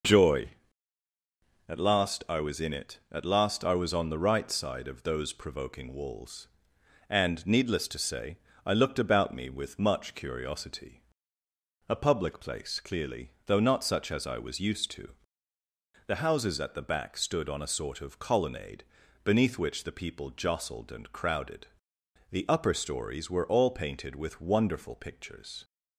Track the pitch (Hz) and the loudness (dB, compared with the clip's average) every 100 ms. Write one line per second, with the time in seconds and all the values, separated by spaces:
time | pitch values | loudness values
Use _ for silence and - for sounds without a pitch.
0 | - 104 87 69 53 - _ _ _ _ | 10 10 10 6 -2 -14 _ _ _ _
1 | _ _ _ _ _ _ - 85 98 104 | _ _ _ _ _ _ -10 0 4 4
2 | 98 - - 82 76 73 80 71 - - | 2 -2 -4 -2 -2 -2 -4 -4 -8 -20
3 | _ 82 87 101 104 - 87 90 87 87 | _ -6 2 4 4 0 0 2 2 0
4 | 82 78 95 110 - - 73 64 65 65 | 0 2 2 2 0 -4 -4 -8 -10 -6
5 | 85 78 76 - 78 71 65 - 64 67 | -2 -2 -2 -6 -10 -6 -8 -8 -12 -8
6 | 71 55 - - - _ _ _ _ _ | -8 -8 -14 -16 -18 _ _ _ _ _
7 | _ 104 90 80 95 117 127 98 - - | _ 2 2 0 4 4 4 0 -2 -4
8 | - 62 60 - _ - - 104 131 131 | -4 -4 -8 -12 _ -10 0 4 4 2
9 | 107 101 95 64 65 65 69 - 101 95 | 4 4 4 -2 -10 -8 -8 2 2 2
10 | - - 71 62 64 76 - - - - | -4 -10 -8 -6 -6 -6 -8 -12 -16 -20
11 | _ _ _ _ _ _ _ _ - - | _ _ _ _ _ _ _ _ -6 0
12 | 143 120 82 - - 58 - - - 87 | 2 2 0 -6 -10 -8 -8 -10 -4 -4
13 | 71 58 64 _ - 101 117 131 - 82 | -4 -6 -12 _ 2 4 6 2 0 -2
14 | - 76 67 58 60 67 101 104 - - | -2 -6 -4 -6 -6 -2 -2 0 -4 -8
15 | - - _ _ _ _ _ _ _ _ | -14 -18 _ _ _ _ _ _ _ _
16 | - 98 160 156 110 71 69 73 69 78 | -6 0 2 2 2 -2 -6 -8 -4 -4
17 | 62 - - 87 73 71 73 - 73 - | -4 -6 -2 -2 -2 -4 -4 -4 -4 -8
18 | 69 - - 113 76 62 50 - - _ | -12 -12 0 2 2 -4 -12 -16 -20 _
19 | _ _ - 110 127 107 78 - - - | _ _ 4 6 6 4 -2 -2 -10 -8
20 | 87 - 69 - 87 82 - 57 55 60 | -8 -6 -10 -2 -2 -2 -4 -10 -10 -14
21 | - - 87 78 67 - - _ _ _ | -14 -4 -2 -2 -4 -12 -18 _ _ _
22 | _ _ _ 92 - 160 104 - - 65 | _ _ _ -4 0 2 2 0 -2 -6
23 | 53 69 - 90 - 117 127 127 73 67 | -6 -8 -2 -2 2 4 4 0 -6 -6
24 | 69 69 78 - 82 107 107 76 - - | -10 -8 -8 -8 2 4 4 0 -8 -12
25 | - - - - - - - _ _ | -14 -14 -16 -16 -16 -16 -18 _ _